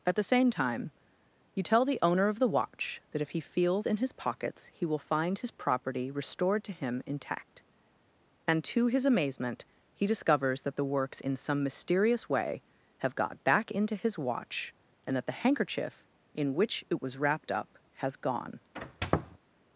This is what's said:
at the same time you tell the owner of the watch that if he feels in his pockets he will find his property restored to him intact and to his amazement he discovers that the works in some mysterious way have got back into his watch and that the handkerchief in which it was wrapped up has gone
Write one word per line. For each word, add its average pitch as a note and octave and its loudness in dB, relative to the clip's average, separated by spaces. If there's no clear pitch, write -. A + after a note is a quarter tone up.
at F3+ 2
the G#3 0
same B3+ 4
time C3 -2
you F#3+ -2
tell A3+ 4
the C4+ 0
owner F3+ 4
of G#3+ 0
the B3+ 4
watch - -2
that D3 -2
if D3 -4
he E3+ -2
feels F3+ 0
in G#3+ 2
his B3 -2
pockets - -6
he - -4
will D3+ 0
find E3 0
his A#3 -6
property B2+ -2
restored F3+ -2
to G3+ -8
him B2+ -4
intact - -8
and D#3+ 2
to A#3+ 0
his B3 2
amazement C#3 0
he G3 -2
discovers C#3 2
that - -4
the C#3+ 0
works C3+ -2
in C#3 -2
some C#3+ -2
mysterious G3 0
way A#2+ 0
have C3 -2
got - -2
back E3+ 2
into G#3 -2
his A3 -2
watch - -6
and C3 -2
that B2+ -2
the - -8
handkerchief - -2
in C#3 -2
which F#3+ 0
it E3 0
was B2+ -6
wrapped D3 0
up G2+ -4
has C3+ -4
gone - -4